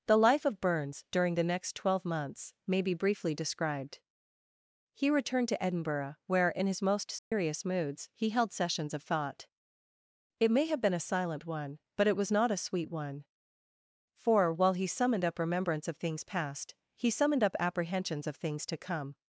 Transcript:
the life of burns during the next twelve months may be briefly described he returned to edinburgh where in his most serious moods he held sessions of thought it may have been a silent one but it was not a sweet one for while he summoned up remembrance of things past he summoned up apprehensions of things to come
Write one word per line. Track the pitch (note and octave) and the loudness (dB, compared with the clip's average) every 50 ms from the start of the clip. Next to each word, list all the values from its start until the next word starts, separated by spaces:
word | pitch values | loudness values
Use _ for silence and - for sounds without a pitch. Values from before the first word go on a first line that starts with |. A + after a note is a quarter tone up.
| _ | _
the | - G#3+ | 4 6
life | A3 A3 A3+ C4+ D4+ - | 6 8 6 6 6 2
of | C#4+ G#3+ - | -2 -2 2
burns | - F#3 E3+ D#3+ C#3+ C#3 C#3 - - _ | 0 2 2 2 -2 -4 -8 -12 -12 _
during | - F3+ F3+ F3 E3+ | 0 2 2 2 2
the | E3 E3+ | 2 2
next | E3+ F3 F3+ - - - | 2 0 -2 -4 -8 -10
twelve | - - G3 F#3+ F#3 - | -2 0 0 0 0 0
months | F3 E3 D#3+ D3 C#3 - - - - _ _ _ | -2 -2 -2 -4 -6 -8 -12 -16 -18 _ _ _
may | - F#3 F#3+ | -2 0 0
be | F3+ F#3+ F3 | 2 0 -2
briefly | E3 - G3 G#3 - - E3+ D3+ | 0 0 0 0 0 -2 -4 -2
described | - D#3+ - - - E3 D#3 D3 C#3 C3+ C#3+ - - _ _ _ _ _ _ _ _ _ _ _ _ _ _ _ _ _ _ _ | -2 -4 -6 -4 -2 -2 -2 -2 -4 -6 -10 -14 -20 _ _ _ _ _ _ _ _ _ _ _ _ _ _ _ _ _ _ _
he | - C#4 C#4 | 0 0 2
returned | D4 C#4+ B3 - B3+ B3+ B3 A3+ | 2 2 0 0 0 0 0 0
to | A3+ - - | 0 -2 -2
edinburgh | F#3 F3+ E3+ D#3 D#3 D3 C#3+ C#3 C#3 D3+ _ _ | -2 -2 0 -2 -2 -2 -2 -2 -6 -8 _ _
where | - F#3 F#3 F3+ F3 | 0 2 4 4 2
in | - - G3 | 2 0 0
his | G3 F#3+ - | 0 0 0
most | G3 F#3+ G3+ G#3 - - | 0 0 0 0 -2 -8
serious | - - _ _ A3+ G#3 F3 D#3 D3+ - - | -12 -14 _ _ -2 0 0 0 -2 -2 -4
moods | F#3 F#3 F#3 D#3+ C#3+ C#3+ - - - | -2 0 0 0 -2 -4 -8 -12 -18
he | _ _ A3 A3 | _ _ -2 0
held | G#3 B3 A#3 G#3 | 2 0 0 0
sessions | - - F3+ E3+ - - D3+ D3 - | 0 -2 -2 -2 0 -4 -4 -4 -6
of | C#3+ - | -8 -4
thought | - E3+ D#3 D3 C#3 - - - _ _ _ _ _ _ _ _ _ _ _ _ _ _ _ _ _ _ _ | -2 -2 -2 -2 -4 -6 -10 -20 _ _ _ _ _ _ _ _ _ _ _ _ _ _ _ _ _ _ _
it | A3+ A3 | 2 4
may | A3+ C4 D#4 | 4 4 2
have | D#4+ D#4+ C4 | 2 0 0
been | G#3+ G3 F3+ | 2 2 2
a | E3+ - - | 0 -2 -2
silent | - F#3 F#3 E3+ D#3 D3 E3+ | -2 -2 0 -2 -4 -6 -6
one | E3 D#3+ D3 D3 C#3 D3 - _ _ _ | -6 -6 -6 -6 -8 -10 -12 _ _ _
but | - G#3 | 2 2
it | G#3 G3+ | 2 4
was | G3 G3+ G3 | 2 0 2
not | G#3 G#3 A#3 A#3+ | 2 2 2 2
a | G#3 | 0
sweet | F#3 - - - F3+ D#3+ - | -2 -4 -4 -4 -4 -4 -4
one | E3+ D#3+ D3 C#3+ C#3 C#3+ C#3+ _ _ _ _ _ _ _ _ _ _ _ _ _ _ _ _ _ | -6 -6 -6 -6 -8 -10 -14 _ _ _ _ _ _ _ _ _ _ _ _ _ _ _ _ _
for | _ _ - A#3 A3+ G#3 F#3 E3 | _ _ 2 4 6 6 6 4
while | E3 D#3+ F#3 F#3+ F#3 | 4 4 4 4 4
he | F3+ F#3+ | 2 -2
summoned | F3 - - B3 B3+ A#3+ F#3+ F3+ | -2 0 0 2 2 2 2 0
up | E3+ - | -2 0
remembrance | - E3 E3 F3 F3+ F#3 F3 D#3 D3 - | -2 -2 0 0 0 0 0 -2 -2 -4
of | - D3+ | -6 -6
things | _ - E3 D#3 D#3 - | _ -4 -4 -4 -6 -8
past | - - F#3 D#3 C#3 C#3 - - - - _ _ _ _ | -6 -4 -4 -4 -4 -6 -10 -12 -14 -16 _ _ _ _
he | _ - A#3+ | _ 0 0
summoned | - - C#4+ D4 D4 C4+ A3+ | 2 2 2 2 4 2 2
up | F#3+ - - | 0 0 0
apprehensions | E3+ F3 - F3+ E3+ E3 F#3+ F#3 F#3 - D#3+ D3 D3 | -4 -2 -2 -2 -4 -2 -4 -4 -4 -4 -6 -4 -4
of | D#3+ D3 | -6 -6
things | - - D#3 D3+ D3+ - | -4 -6 -6 -4 -4 -6
to | - E3 | -8 -8
come | - - - F3+ D#3 C#3 C#3 C#3+ _ _ _ _ | -8 -6 -6 -6 -4 -4 -8 -12 _ _ _ _